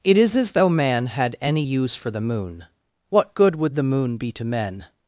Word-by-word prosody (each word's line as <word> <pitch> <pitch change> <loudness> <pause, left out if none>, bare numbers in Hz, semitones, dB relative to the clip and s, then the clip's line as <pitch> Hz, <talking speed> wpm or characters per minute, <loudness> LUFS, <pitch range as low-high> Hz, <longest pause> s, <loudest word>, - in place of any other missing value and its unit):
It 195 +1 +6
is 225 +1 +5
as 255 -6 +1
though 185 0 +5
man 135 -7 +1
had 125 0 -2
any 150 +2 0
use 130 -4 -1
for 120 -1 -7
the 110 -1 -6
moon. 95 -8 -6 0.4
What 205 0 +2
good 195 -5 +5
would 155 -2 -2
the 150 - 0
moon 135 -2 0
be 120 0 -6
to 115 - -8
men? 105 -5 -5
130 Hz, 225 wpm, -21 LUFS, 115-165 Hz, 0.4 s, It